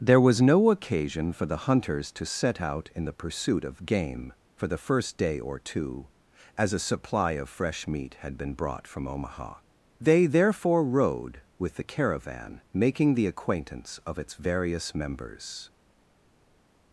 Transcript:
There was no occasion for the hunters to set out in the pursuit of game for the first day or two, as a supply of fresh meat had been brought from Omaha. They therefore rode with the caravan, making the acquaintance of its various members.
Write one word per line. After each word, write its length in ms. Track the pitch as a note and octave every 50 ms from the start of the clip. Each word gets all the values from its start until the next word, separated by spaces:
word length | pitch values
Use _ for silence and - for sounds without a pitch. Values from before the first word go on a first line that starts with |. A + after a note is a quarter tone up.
| A#2+
There 180 | A#2+ B2+ C3
was 200 | B2+ B2+ A#2 A2+
no 300 | B2+ C3 D#3 F#3+ A3 A3+
occasion 600 | G#3 - - - F#2+ D#2+ D2+ C#2+ - E2 D#2 F2
for 140 | E2 - F#2
the 240 | D2+ E2 D#2+ - -
hunters 420 | C3 B2+ - - D2+ D2 D2 - _
to 120 | - E2+
set 340 | - - - - B2+ A2 -
out 300 | F2 D2+ C#2+ D2+ - - -
in 100 | F2 E2
the 80 | D2
pursuit 540 | - - - E2 - - - - A2 E2 -
of 180 | C2+ C2+ - F#2
game 480 | - A2 G2 E2 C#2 B1 A#1+ B1 C2 - _ _ _ _
for 100 | _ -
the 120 | E2+ E2+ D#2+
first 400 | - - C#3 B2+ A2 - - -
day 200 | G2 E2 D2+ C2
or 200 | A#1 C2+ C#2 C2
two, 500 | _ - - F2+ D#2 C2+ B1+ C2+ C#2 - _ _ _ _ _ - - - _
as 160 | - A2 F#2+
a 80 | G2+ F2
supply 540 | - - G#2 D#2+ - - - G#2+ F#2 E2 D#2
of 160 | C#2+ C#2 -
fresh 360 | - - F#2 E2 D#2+ - -
meat 300 | - D#2 D2 C2 C2 - -
had 160 | - C#2+ C#2
been 160 | B1 C#2+ C#2+ C#2
brought 340 | - E2 C#2+ B1 - -
from 220 | - - - C2+ B1+
Omaha. 460 | C#2 C#2 C#2 A#1+ - - B1 - - - _ _ _ _ _ _ _ _
They 260 | A#2+ D#3 D#3+ F3 F3+
therefore 600 | D3+ C3 E3 F#3 A3 G#3 - - F3+ E3+ E3+ D#3
rode 560 | B2+ A#2+ C#3 B2 F2 C2 A#1+ A#1+ B1 A#1+ - _ _ _
with 200 | _ F#2 D#2+ -
the 60 | -
caravan, 760 | - - - - C#3+ A2 D#2+ C#2 - D2 B1 A#1+ A1+ G1+ G1+ - _ _ -
making 400 | F#2 A2 C3 C3+ - D#3 D3 C3+
the 120 | A#2 G#2+
acquaintance 720 | F#2 - - - - G2+ E2 C#2+ - C#2+ B1 A1+ - - - _
of 140 | E2 D#2+ D#2
its 160 | C#2+ - -
various 600 | - D2+ F2 F2 F#2 F2+ F2 E2+ E2 - - -
members. 760 | D#2+ D2+ C#2+ C#2 - B1 A1+ G#1 - - - - - - - _ _ _ _ _ _ _ _ _ _ _ _ _ _ _ _ _ _ _ _ _ _ _ _